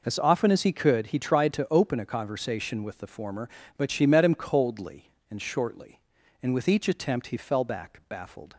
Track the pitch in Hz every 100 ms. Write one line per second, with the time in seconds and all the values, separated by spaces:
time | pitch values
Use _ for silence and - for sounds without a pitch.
0 | - - 147 175 208 196 196 - 151 117
1 | 110 139 - 151 151 147 135 156 208 123
2 | 98 117 104 104 - 110 - 113 104 -
3 | 101 - 104 101 120 - - - 143 -
4 | 143 156 175 160 - 143 123 110 87 69
5 | _ _ _ 104 - - 117 - - _
6 | _ _ _ _ 127 127 175 208 - -
7 | - 123 - 117 - 135 123 98 87 -
8 | _ 98 90 - 73